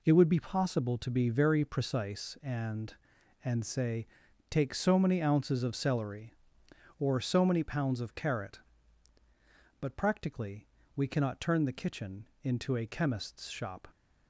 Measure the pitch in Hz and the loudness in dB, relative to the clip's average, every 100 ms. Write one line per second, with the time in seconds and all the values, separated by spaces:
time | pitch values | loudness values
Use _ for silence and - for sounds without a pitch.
0 | - 160 170 170 - 190 185 170 123 123 | 6 8 8 4 0 -2 0 0 0 -2
1 | - 123 120 117 147 151 147 - - 131 | -2 0 2 4 4 2 0 -2 -2 -4
2 | 101 101 - - 139 120 113 110 110 - | -4 -8 -12 -10 -6 -4 -4 -6 -8 -12
3 | _ _ _ _ 131 120 110 - 123 113 | _ _ _ _ -2 -2 -2 -4 -2 -4
4 | 113 - _ _ _ 160 139 - - 185 | -8 -18 _ _ _ 0 0 0 4 4
5 | 190 185 156 147 - 131 123 110 143 120 | 4 2 4 2 2 -2 -2 -2 0 0
6 | 107 104 113 _ _ _ _ - - _ | -2 -8 -14 _ _ _ _ -20 -20 _
7 | 139 127 - 180 185 175 156 147 135 123 | 0 0 2 4 4 2 0 -2 -2 -2
8 | 117 - 156 120 101 - _ _ _ _ | -4 -4 -2 -2 -4 -14 _ _ _ _
9 | _ _ _ _ _ - _ _ 139 - | _ _ _ _ _ -20 _ _ -10 -2
10 | 202 208 147 - 104 101 _ _ _ - | -2 -2 -8 -8 -10 -10 _ _ _ -4
11 | 139 151 139 - - 165 139 123 180 - | 0 2 0 -2 0 2 0 -2 -8 -6
12 | 98 98 110 _ 135 123 - 123 113 - | -10 -10 -16 _ -4 -2 -2 -2 -4 -2
13 | 160 107 - - - - 104 92 - _ | -2 -2 -8 -14 -14 -10 -10 -10 -18 _
14 | _ _ | _ _